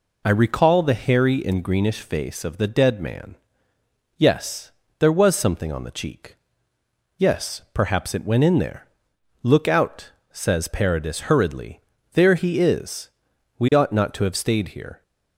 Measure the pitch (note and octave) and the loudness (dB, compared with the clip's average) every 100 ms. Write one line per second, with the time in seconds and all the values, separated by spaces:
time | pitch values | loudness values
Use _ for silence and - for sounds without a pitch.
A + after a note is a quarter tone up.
0 | _ _ G#2+ G#2 A#2 - D#3+ F3+ D#3 A#2+ | _ _ 0 2 2 4 4 4 2 -2
1 | - B2 C3 C3 - F#2 F2 F#2 G#2 A2 | 0 2 2 0 -2 -4 0 0 0 -2
2 | - D#2 C2 - E2+ E2+ G#2 B2 C3 A2 | -6 -6 -6 -8 -10 -6 -2 2 2 0
3 | D2 G1+ - - _ _ _ _ _ _ | -10 -10 -16 -20 _ _ _ _ _ _
4 | _ _ D3+ - - - - _ _ _ | _ _ 2 2 -8 -12 -16 _ _ _
5 | D#3 E3 G3+ - G#2 E2+ D#2+ C2+ A#1+ - | 2 4 2 4 0 -2 -6 -8 -10 -10
6 | D#2 - - _ _ _ _ _ _ _ | -12 -12 -20 _ _ _ _ _ _ _
7 | _ _ F#3 - - - _ - G2+ F#2 | _ _ 0 0 -6 -12 _ -2 0 0
8 | - G2 F#2+ A#2 D#3 E3+ C2 - _ _ | -2 -8 -2 2 4 2 -2 -8 _ _
9 | _ _ _ _ A#2+ D3+ D#3 E3 C3 - | _ _ _ _ 2 2 4 0 -2 -6
10 | - _ _ - - E2+ D#2+ - G2 E2 | -20 _ _ -6 -2 -2 -2 -2 0 0
11 | D#2 - - D3+ F2 C2 A#1 - _ _ | -4 -8 0 2 2 -4 -14 -16 _ _
12 | _ - F#3 F3 F3 E3 F3 E2 - - | _ 2 4 4 0 0 2 0 -4 -14
13 | - _ _ _ _ _ A#2+ C#3+ C#3+ G#2+ | -16 _ _ _ _ _ 2 2 2 0
14 | G2+ - G2 - - A2 G2 - - - | -2 -2 -4 -2 -2 -2 -4 -10 -16 -18
15 | _ _ _ | _ _ _